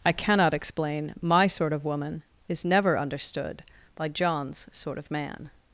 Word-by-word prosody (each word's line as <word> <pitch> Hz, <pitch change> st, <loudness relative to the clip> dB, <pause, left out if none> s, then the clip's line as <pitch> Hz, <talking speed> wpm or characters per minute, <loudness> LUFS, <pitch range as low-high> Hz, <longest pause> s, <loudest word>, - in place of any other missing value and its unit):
I 170 Hz, -, +7 dB
cannot 185 Hz, -2 st, +4 dB
explain 150 Hz, 0 st, -3 dB
my 175 Hz, +3 st, +6 dB
sort 165 Hz, -4 st, 0 dB
of 150 Hz, 0 st, -4 dB
woman 150 Hz, +1 st, -4 dB, 0.3 s
is 170 Hz, -1 st, -3 dB
never 185 Hz, -2 st, +4 dB
understood 140 Hz, -1 st, -4 dB, 0.3 s
by 155 Hz, 0 st, -3 dB
John's 150 Hz, -3 st, -1 dB
sort 145 Hz, -3 st, -6 dB
of 150 Hz, -, -13 dB
man. 150 Hz, 0 st, -6 dB
155 Hz, 155 wpm, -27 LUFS, 150-170 Hz, 0.3 s, I